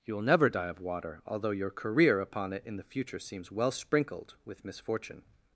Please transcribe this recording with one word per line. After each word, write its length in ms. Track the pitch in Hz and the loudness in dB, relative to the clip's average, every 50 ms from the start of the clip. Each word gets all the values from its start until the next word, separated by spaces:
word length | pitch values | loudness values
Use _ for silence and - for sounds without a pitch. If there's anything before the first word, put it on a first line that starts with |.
| _ | _
You 100 | - 107 | -4 -4
will 60 | 104 | -2
never 280 | 107 127 160 165 147 117 | 4 4 6 6 6 4
die 180 | - 95 87 | 4 0 -4
of 120 | 87 85 87 | -4 -6 -6
water, 420 | 90 90 87 87 85 82 78 78 _ | -6 -6 -4 -4 -6 -8 -10 -10 _
although 260 | - 104 107 104 107 | -6 -6 -2 -2 -2
your 180 | 101 98 98 98 | -2 -2 -4 -4
career 500 | - - - 113 110 139 170 147 107 98 | -6 -6 -6 0 6 6 8 8 6 4
upon 340 | 98 - - 107 98 95 95 | 0 -2 -4 -6 -4 -4 -6
it 100 | 98 - | -6 -6
in 120 | 117 107 | -8 -8
the 60 | 95 87 | -8 -10
future 360 | _ - 131 123 - - 85 | _ -6 -6 -6 -6 -8 -10
seems 320 | - - 104 95 87 - | -10 -10 -10 -10 -12 -8
well 200 | 98 104 120 131 | -2 0 0 0
sprinkled 640 | - - - _ - 151 143 - - 85 - - - _ _ | 0 -4 -2 _ 2 2 2 0 -6 -12 -12 -14 -20 _ _
with 200 | - 95 - - | -12 -12 -10 -10
misfortune. 580 | 98 - - - - 110 110 - - - 71 - - _ _ _ _ _ | -12 -12 -8 -4 -4 -4 -4 -4 -8 -14 -16 -18 -20 _ _ _ _ _